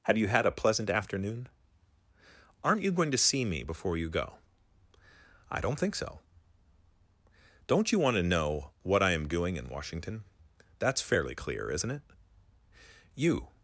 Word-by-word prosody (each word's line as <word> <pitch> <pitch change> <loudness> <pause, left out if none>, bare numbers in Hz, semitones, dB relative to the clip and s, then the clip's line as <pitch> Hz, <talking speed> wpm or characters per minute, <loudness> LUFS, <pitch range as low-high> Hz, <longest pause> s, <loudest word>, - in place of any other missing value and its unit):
"Have - - +4
you 110 -3 +2
had - - +4
a - - +4
pleasant 110 -1 +1
afternoon?" 105 +4 -2 1.2
"Aren't 215 0 +3
you 195 0 +1
going 175 -4 +1
to 125 - +3
see 130 +1 +6
me 85 - -3
before 80 +6 -5
you 80 0 -3
go?" - - -4 1.1
"I - - -3
don't 145 - -2
think 195 +3 -1
so." 75 - -6 1.5
"Don't 215 +3 +3
you 220 - +4
want 130 - +4
to 90 0 +3
know 75 0 -2
what 100 +1 +3
I 95 -2 +5
am 75 -2 -1
doing 85 +2 -2
in 60 -4 -10
Washington?" 85 +9 -9 0.5
"That's - - +2
fairly - - 0
clear, - - -6
isn't 115 - -2
it?" 145 +1 -8 1.1
"You - - 0
100 Hz, 160 wpm, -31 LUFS, 80-125 Hz, 1.5 s, see